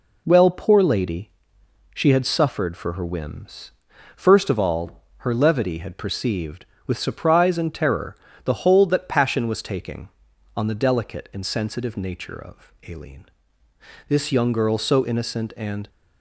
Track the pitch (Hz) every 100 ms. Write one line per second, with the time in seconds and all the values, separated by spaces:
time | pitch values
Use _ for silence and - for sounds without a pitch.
0 | _ _ - 175 180 180 - 208 180 104
1 | 87 85 107 _ _ _ _ _ _ -
2 | 143 135 127 - 147 - 90 85 87 87
3 | 87 87 76 85 98 - - _ _ -
4 | - - 185 196 - 110 92 82 85 -
5 | _ _ 127 117 151 143 95 85 87 87
6 | 98 - 127 95 78 85 - _ - 120
7 | - - 160 165 180 170 165 - 151 92
8 | - - - - - 120 180 190 190 -
9 | - 151 135 139 117 107 - 95 - -
10 | - _ _ _ _ - 110 107 131 123
11 | 107 - - 101 92 113 107 - 117 104
12 | 92 85 - - - - - _ - 82
13 | 69 76 87 _ _ _ _ _ - -
14 | _ 143 - 131 120 113 110 110 - 135
15 | 123 117 117 117 110 - 107 101 104 _
16 | _ _